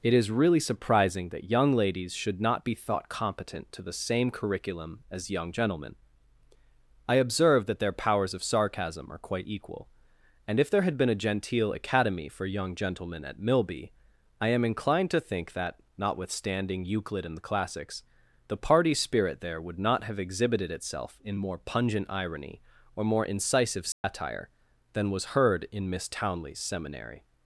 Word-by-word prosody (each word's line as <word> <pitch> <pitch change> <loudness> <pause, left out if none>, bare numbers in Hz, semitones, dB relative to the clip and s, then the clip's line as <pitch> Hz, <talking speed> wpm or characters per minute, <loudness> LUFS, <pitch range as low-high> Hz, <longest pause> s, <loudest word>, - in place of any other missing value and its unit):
It 115 +1 +6
is 115 -4 +5
really 160 +8 +6
surprising 100 - +2
that 105 - -10
young 135 +4 +6
ladies 95 -6 +1
should 100 0 -3
not 115 +2 +2
be 120 - 0
thought - - -4
competent - - -6
to - - -12
the - - -9
same 120 +1 +1
curriculum 95 -7 -5
as 90 +2 -7
young 85 -4 -4
gentlemen. 100 -7 -2 1.1
I - - +4
observe 130 -1 +6
that - - -2
their 100 - +1
powers 100 0 +1
of 95 0 -9
sarcasm 105 -3 0
are - - -13
quite 95 -1 -6
equal; 105 -2 -10 0.6
and 105 - -1
if 145 +1 +5
there 200 -1 +5
had 180 -6 +1
been 130 -2 +4
a 110 -1 0
genteel 105 +1 +1
academy 100 - +1
for 95 - -7
young 95 -2 -4
gentlemen 85 -4 -5
at - - -11
Milby, 115 -5 +1 0.5
I 110 - +1
am 120 0 +4
inclined 145 +10 +2
to 165 - +4
think 90 - -6
that, 90 -2 -5 0.2
notwithstanding 95 -1 -3
Euclid 100 -1 -3
and 80 -1 -8
the 80 - -13
classics, - - -3 0.4
the - - -3
party 160 +1 +5
spirit 145 - +1
there 80 -2 -6
would 90 +2 -10
not 110 +3 +2
have 110 -2 -7
exhibited 95 0 0
itself 80 - -7
in 100 -1 -5
more 95 -2 -4
pungent 115 -1 0
irony, 85 -7 -6 0.3
or 105 - -3
more 110 0 +2
incisive 100 -1 +1
satire, - - -5 0.4
than 105 -1 0
was 95 -1 -3
heard 135 -2 +4
in 100 -3 -5
Miss 90 0 -3
Townley's 90 -5 -4
seminary. 70 -7 -7
100 Hz, 170 wpm, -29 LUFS, 90-120 Hz, 1.1 s, It